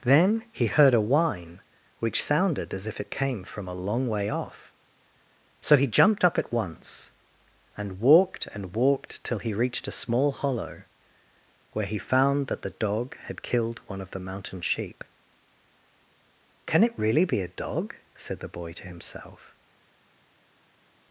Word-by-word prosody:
Then 180 - +5
he - - 0
heard 140 -4 +6
a 105 -2 +2
whine 115 - +1 0.4
which 115 -1 +1
sounded 165 +2 +1
as 95 +3 -5
if 110 - -6
it 105 - -6
came 135 -8 -2
from 100 -1 -9
a 90 - -5
long 105 +8 -1
way 105 -2 -1
off, - - -6 0.9
so 150 - +6
he 140 0 +3
jumped 205 - +4
up 175 - +5
at - - -1
once 95 -9 -4 0.6
and 100 -2 -6
walked 165 - +6
and 95 -3 -8
walked 135 +4 +1
till 120 -4 -1
he 115 - -3
reached 120 +4 -1
a - - -2
small 130 +4 +2
hollow, 135 -3 -4 0.9
where 110 -1 -2
he 105 +2 -3
found 135 +4 +2
that - - -4
the - - -6
dog 110 +4 -2
had - - -9
killed 115 -1 -1
one 95 -1 -6
of 95 -1 -9
the 95 - -6
mountain 95 -1 -8
sheep. - - -3 1.6
'Can 160 +7 +5
it 230 0 +1
really 115 +11 +3
be 165 - 0
a 90 - -4
dog?' 90 - -5 0.2
said - - -6
the - - -10
boy 85 -1 -7
to 90 - -10
himself. 85 -2 -11
115 Hz, 160 wpm, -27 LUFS, 95-140 Hz, 1.6 s, heard